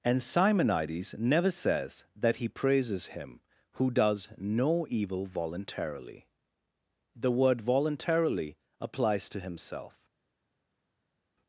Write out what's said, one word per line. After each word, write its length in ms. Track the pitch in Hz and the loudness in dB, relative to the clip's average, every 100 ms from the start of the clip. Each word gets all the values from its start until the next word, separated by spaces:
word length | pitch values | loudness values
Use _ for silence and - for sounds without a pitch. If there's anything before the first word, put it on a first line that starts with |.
And 200 | 123 127 | 2 2
Simonides 880 | - 175 196 202 131 85 80 82 101 - | 2 4 4 4 2 2 0 -4 -6 -2
never 320 | 117 156 180 | 2 2 2
says 540 | - 101 78 69 - - | 0 0 0 -2 -10 -18
that 220 | 104 113 113 | 0 0 2
he 120 | 117 | -4
praises 600 | - 135 135 123 95 - | -2 2 2 2 -4 -4
him 340 | 82 69 62 _ _ _ | -10 -12 -16 _ _ _
who 180 | - 131 | -2 0
does 400 | 120 107 104 - - | 4 4 2 -6 -8
no 480 | 98 113 139 170 151 | -2 0 2 0 0
evil 380 | 117 98 92 95 | -2 -2 -4 -4
voluntarily; 1040 | 92 82 87 101 - 82 71 60 50 _ _ _ _ _ _ _ _ _ | -4 -4 -4 -8 -6 -6 -6 -10 -16 _ _ _ _ _ _ _ _ _
the 160 | 117 127 | -2 0
word 300 | 123 131 123 | 4 4 4
'voluntarily' 960 | 110 131 151 147 - 165 165 98 78 - _ _ | 2 2 2 -2 0 2 2 0 -4 -10 _ _
applies 480 | 117 - 113 104 - | -10 0 0 0 -2
to 140 | 101 | -8
himself. 580 | 92 85 - 73 - _ _ _ _ _ _ _ _ _ _ _ _ _ _ _ | -8 -8 -8 -8 -10 _ _ _ _ _ _ _ _ _ _ _ _ _ _ _